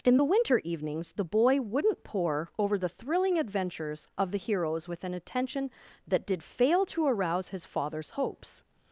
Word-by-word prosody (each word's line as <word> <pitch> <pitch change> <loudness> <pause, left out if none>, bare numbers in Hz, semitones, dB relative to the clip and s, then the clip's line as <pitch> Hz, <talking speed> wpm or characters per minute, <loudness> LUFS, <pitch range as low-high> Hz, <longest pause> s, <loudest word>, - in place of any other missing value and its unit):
In 250 0 +7
the 285 - +6
winter 360 - +4
evenings 160 0 -4
the 200 - -2
boy 240 - +5
wouldn't 275 - 0
pore 170 -5 -1
over 205 -1 +2
the 180 -1 -1
thrilling 345 - +1
adventures 180 - -3
of 195 -2 0
the 200 - -1
heroes 175 -5 -1
with 175 +1 -7
an 180 -1 -3
attention 255 +8 -3 0.3
that - - +1
did 190 -5 -1
fail 340 +10 +3
to 325 -4 +1
arouse 185 -6 +1
his 190 -3 -4
father's 155 +1 -4
hopes. 275 - -3
200 Hz, 175 wpm, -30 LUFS, 170-265 Hz, 0.3 s, In